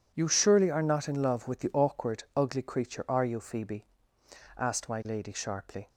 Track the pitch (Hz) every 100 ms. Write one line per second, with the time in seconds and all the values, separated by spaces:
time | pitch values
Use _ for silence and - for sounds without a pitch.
0 | _ - 160 - 208 208 190 151 156 151
1 | 147 143 135 120 - 123 - 143 139 -
2 | 120 110 - - 135 135 - 135 120 -
3 | - 127 123 117 - 113 104 104 - _
4 | _ _ _ - - - 123 117 - 113
5 | 110 110 104 - - 98 - 98 -